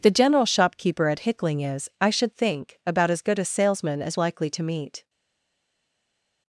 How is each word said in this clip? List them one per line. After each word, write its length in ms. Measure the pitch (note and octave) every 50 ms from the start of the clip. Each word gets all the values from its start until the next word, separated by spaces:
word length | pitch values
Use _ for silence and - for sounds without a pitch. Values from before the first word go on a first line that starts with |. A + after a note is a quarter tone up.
The 80 | - G#3+
general 360 | F#3+ B3 B3 C#4 D4 C#4+ A#3
shopkeeper 640 | - - - F#3 F3 _ - - F3+ D#3+ - D#3+ D3+
at 100 | D3+ -
Hickling 420 | - A#3 A3+ - F#3+ D#3+ D3+ C#3+
is, 260 | C#3+ C#3 C#3 C3+ - - _ _
I 100 | F#3+ G#3+
should 260 | G#3+ - A#3+ A3 _
think, 440 | - A#3+ G#3+ E3+ C#3 C3+ - - _ _
about 240 | F3 E3 F3+ F3 E3+
as 100 | F3 E3
good 160 | _ - G#3
a 80 | G3+ F3+
salesman 560 | - - - G3+ G3+ G3 - - D#3 C#3+ D3
as 180 | - E3 -
likely 320 | F#3+ E3+ E3+ - - E3 D3+
to 140 | - -
meet. 420 | E3 D#3+ E3 D#3+ C#3+ - - - _ _ _ _ _ _ _ _ _ _ _ _ _ _ _ _ _ _ _ _ _ _ _ _ _ _ _ _ _ _